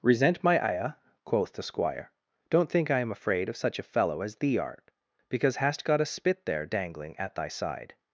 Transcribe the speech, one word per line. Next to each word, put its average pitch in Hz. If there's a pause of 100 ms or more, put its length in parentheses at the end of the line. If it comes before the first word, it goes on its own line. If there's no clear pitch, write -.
"Resent 127
my 175
ire," 107 (300)
quoth 101
the -
squire. 78 (380)
"Don't 165
think 165
I 135
am 120
afraid 95
of 113
such -
a 98
fellow 85
as 104
thee 135
art! 71 (400)
because 131
hast 143
got 151
a 151
spit -
there 78
dangling 80
at 95
thy 78
side. 67 (200)